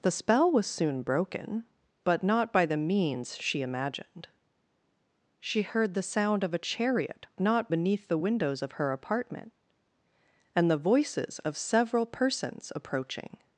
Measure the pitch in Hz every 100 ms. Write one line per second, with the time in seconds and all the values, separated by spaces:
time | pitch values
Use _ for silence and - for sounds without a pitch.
0 | 190 - - 233 349 285 196 - 160 135
1 | 127 139 196 - - 220 - _ _ _
2 | - 170 185 226 220 190 165 151 156 202
3 | 165 123 123 - - 151 127 127 139 -
4 | - 170 - _ _ _ _ _ _ _
5 | _ _ _ _ - 220 196 226 220 180
6 | - 214 208 208 185 170 - - 240 240
7 | 139 - - - 196 233 233 165 180 202
8 | - 160 185 233 151 135 135 - 143 135
9 | - 226 - - - _ _ _ _ _
10 | _ _ _ _ _ 180 170 156 160 262
11 | 294 - - - 151 147 - 226 233 240
12 | 233 - 262 - 127 - - - - 135
13 | 127 - - - _